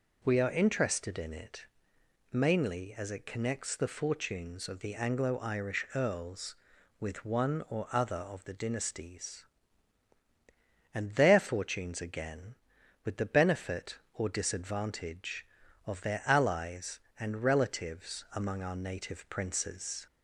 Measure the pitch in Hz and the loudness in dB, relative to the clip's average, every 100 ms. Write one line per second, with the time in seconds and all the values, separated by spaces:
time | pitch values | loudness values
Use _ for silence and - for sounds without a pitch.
0 | _ _ - 123 123 156 214 - 135 - | _ _ 4 6 4 4 4 4 2 2
1 | - 95 80 78 - - - _ _ _ | -4 -6 -6 -8 -12 -16 -18 _ _ _
2 | _ _ _ 123 143 180 117 87 92 - | _ _ _ 2 4 4 2 -2 -8 -6
3 | 101 101 - 120 117 135 - - 127 - | -6 -6 -6 -2 -2 -2 -6 -2 -2 0
4 | 151 147 - 95 85 90 - 95 104 104 | -2 0 -2 -4 -6 -8 -8 -6 -8 -2
5 | 117 127 131 123 113 104 101 95 - 135 | 0 2 0 0 -2 -2 -2 -4 -2 -2
6 | 123 87 85 92 - - _ - _ _ | 0 -2 -6 -8 -10 -12 _ -20 _ _
7 | 107 - 107 117 135 156 - 110 - 123 | -6 -6 -2 0 2 0 -4 -6 0 0
8 | 120 87 92 95 - 95 113 117 - - | 0 -2 -6 -10 -10 -6 -4 -2 -4 -6
9 | 85 90 - - - _ _ _ _ _ | -12 -12 -12 -12 -18 _ _ _ _ _
10 | _ _ _ _ _ _ _ _ _ 110 | _ _ _ _ _ _ _ _ _ -4
11 | 104 107 151 202 - 110 92 - 90 85 | -2 6 10 10 8 0 0 -2 -4 -6
12 | 87 85 80 78 95 - _ _ - _ | -6 -6 -6 -8 -12 -18 _ _ -20 _
13 | - 98 104 147 175 170 - 87 - - | -8 -4 4 6 6 4 -2 -4 -6 -16
14 | _ - 107 104 - 95 92 104 107 - | _ -2 -2 0 -2 -4 -4 -2 -2 -4
15 | 85 85 - - - _ - - - 92 | -8 -8 -8 -10 -12 _ -20 -12 -8 -4
16 | 110 104 - 143 120 85 85 90 - - | -2 -2 4 6 6 2 -4 -8 -10 -12
17 | _ - 107 107 123 139 123 - 85 82 | _ -6 -4 2 4 4 4 0 -6 -8
18 | - - - 107 101 95 92 92 95 95 | -10 -12 -6 -2 -2 -2 -2 -4 -4 -6
19 | - 92 - - 92 - - 92 - - | -6 -10 -6 -4 -2 -2 -4 -6 -8 -8
20 | - _ | -12 _